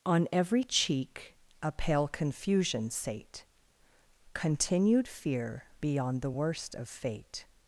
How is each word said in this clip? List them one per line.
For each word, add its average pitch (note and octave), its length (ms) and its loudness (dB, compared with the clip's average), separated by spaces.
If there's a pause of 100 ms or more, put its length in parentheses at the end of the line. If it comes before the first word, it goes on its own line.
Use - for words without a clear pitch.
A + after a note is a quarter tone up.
On E3+ 260 4
every F3+ 320 2
cheek - 720 -2 (260)
a D#3 100 -4
pale D3 360 2
confusion D3 840 0
sate, - 560 -8 (880)
Continued F#3+ 760 2
fear A#2+ 580 -4 (140)
beyond C3 420 0
the C3+ 100 -4
worst D3+ 440 -4
of A#2+ 140 -10
fate! - 580 -10 (220)